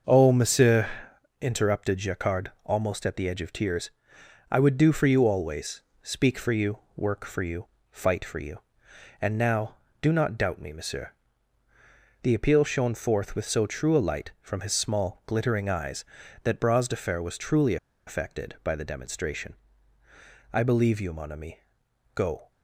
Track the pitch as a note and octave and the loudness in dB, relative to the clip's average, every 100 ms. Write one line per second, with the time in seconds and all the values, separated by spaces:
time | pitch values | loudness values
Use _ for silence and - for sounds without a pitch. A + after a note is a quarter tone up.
0 | - C3 C3 B2 A#2+ - A#2+ A2+ G#2+ - | 6 8 8 6 4 6 6 6 2 -8
1 | - _ _ _ C3+ A2 G#2 G2+ - F#2+ | -16 _ _ _ -6 0 0 0 -2 -2
2 | G2+ F2 G#2 F#2 G2 _ - G#2+ G#2+ G2+ | -4 -4 -2 -2 -6 _ -4 -2 -2 -4
3 | G2 - F#2 F2+ E2 - G#2 F2 - _ | -6 -2 -4 -4 -8 -4 -2 -2 -6 _
4 | _ - - - _ B2+ C#3+ C3 D#3+ D3 | _ -20 -20 -20 _ 4 4 6 4 6
5 | C#3+ C3 A#2 F#2+ D#2 D2+ - - _ _ | 4 6 4 2 -2 -6 -8 -14 _ _
6 | - - C3+ - - A2 G#2 G#2 _ - | -14 0 0 2 -2 0 -2 -4 _ -6
7 | G#2 G2+ - - F2+ E2+ - _ _ - | -4 -4 -8 -6 -6 -6 -10 _ _ -2
8 | F#2 F#2 - D#2+ D2+ D#2 _ _ _ - | 0 0 -4 -10 -10 -14 _ _ _ -20
9 | - - G2+ G#2+ A#2 A2 G#2+ - _ _ | -20 -4 -2 0 2 0 -2 -12 _ _
10 | D3+ E3 D3+ A2+ F#2+ - D#2 D#2 - C2+ | 2 2 0 -2 -4 -4 -12 -12 -10 -8
11 | - _ _ _ _ _ _ _ - _ | -10 _ _ _ _ _ _ _ -20 _
12 | _ _ C3 A2 C#3+ D3 D3 - B2 A2+ | _ _ 0 2 4 4 2 0 -2 -2
13 | - G#2 G2+ - - A#2+ G#2+ - D#3 D#3+ | 0 0 0 -6 -2 -2 -2 -2 2 2
14 | F2 D2 - _ - G2 G2 - - G#2 | 0 -4 -10 _ -8 -8 -4 -4 -2 -2
15 | F#2 - - A2 B2 G#2+ G2 F2 C#2+ - | -2 -6 -4 -2 0 -2 -2 -4 -4 -10
16 | - - - - A#2 A2 A#2 A#2+ A#2+ A#2 | -14 -20 -20 -6 -4 0 2 2 0 -4
17 | - E2+ E2+ - - D3+ C#3 E2 _ _ | -4 -4 -6 -8 0 2 2 0 _ _
18 | - - D2 - - - - D#2 D2+ C#2 | -10 -8 -8 -10 -12 -8 -6 -6 -6 -10
19 | B1 - D#2+ C#2+ - - _ _ _ _ | -10 -6 -6 -6 -12 -16 _ _ _ _
20 | _ - - - _ - B2 A#2+ A#2 G#2+ | _ -20 -20 -20 _ 0 2 4 4 2
21 | F#2 D#2+ D2+ D2+ D#2 - _ _ _ _ | -4 -8 -10 -10 -12 -16 _ _ _ _
22 | _ - F#2 D2+ - _ | _ -2 -2 -4 -12 _